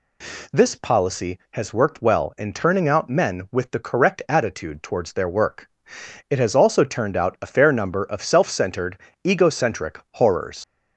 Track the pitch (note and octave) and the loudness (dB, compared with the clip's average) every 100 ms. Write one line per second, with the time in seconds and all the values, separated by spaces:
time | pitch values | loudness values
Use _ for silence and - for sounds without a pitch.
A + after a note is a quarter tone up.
0 | _ _ - - - C#3 B3 - - A2+ | _ _ -18 -18 -4 2 2 0 0 2
1 | F#2 - F2+ F#2 _ - G#2+ G#2+ D#3 - | 2 -4 -8 -8 _ -8 -4 0 0 2
2 | A2+ F#2+ D2 - G#2 - E3 F#3+ D#3 D#3 | 2 2 0 -6 -8 -2 0 2 2 0
3 | - C#3 C3+ F2+ F#2+ B2 B2 A#2+ - B2 | 0 -2 -2 -4 -4 -4 -2 -8 -4 2
4 | D3 - - D3+ A2 - E2 D2+ - F#2 | 2 2 -2 0 0 -6 -12 -12 -6 -6
5 | E2+ - F2+ F#2+ G2+ - - _ _ - | -6 -4 -2 0 0 -2 -20 _ _ -20
6 | - - _ C3 A#2 C3+ G#3+ - C#3+ - | -18 -20 _ 0 2 4 4 4 0 -2
7 | G#2 F#2 F2+ - - - D3+ B2 F#2+ F#2+ | -4 -2 -4 -6 -4 4 4 4 -2 -4
8 | G2 G#2 - E3 F#3+ - G2 F#2 F2+ - | -6 -8 2 2 2 -2 -4 -4 -8 -8
9 | - _ F3 F3+ F3 - A#2+ - D#2+ - | -20 _ -2 2 2 2 -4 -2 -10 -10
10 | _ - A#2 E2+ - - - _ _ | _ 2 2 2 -4 -16 -20 _ _